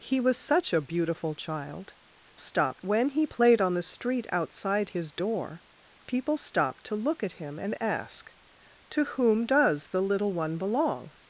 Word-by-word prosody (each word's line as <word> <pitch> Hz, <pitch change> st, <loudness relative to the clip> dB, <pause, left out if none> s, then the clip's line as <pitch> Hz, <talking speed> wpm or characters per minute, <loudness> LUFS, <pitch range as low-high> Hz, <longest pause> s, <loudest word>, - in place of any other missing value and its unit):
He 265 Hz, 0 st, 0 dB
was 255 Hz, 0 st, +3 dB
such 300 Hz, -, +2 dB
a 165 Hz, -, +4 dB
beautiful 165 Hz, 0 st, -2 dB
child, 155 Hz, +5 st, -8 dB, 0.4 s
stopped -, -, -1 dB
when 220 Hz, +7 st, +2 dB
he 310 Hz, +2 st, +1 dB
played 240 Hz, -5 st, +6 dB
on 185 Hz, -2 st, +2 dB
the 175 Hz, -, 0 dB
street 240 Hz, +7 st, -3 dB
outside 195 Hz, +4 st, -1 dB
his 170 Hz, -4 st, -5 dB
door, 175 Hz, -2 st, -4 dB, 0.4 s
people 260 Hz, +5 st, -1 dB
stopped -, -, -1 dB
to 215 Hz, -, -4 dB
look 285 Hz, +7 st, -2 dB
at 185 Hz, -3 st, -5 dB
him 150 Hz, 0 st, -8 dB
and 205 Hz, +4 st, -4 dB
ask, 225 Hz, -, -4 dB, 0.6 s
"To 300 Hz, -1 st, +2 dB
whom 230 Hz, -4 st, +2 dB
does 265 Hz, -, +4 dB
the 185 Hz, 0 st, -1 dB
little 200 Hz, 0 st, 0 dB
one 160 Hz, -1 st, -2 dB
belong?" 235 Hz, +12 st, -1 dB
205 Hz, 165 wpm, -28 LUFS, 170-250 Hz, 0.6 s, played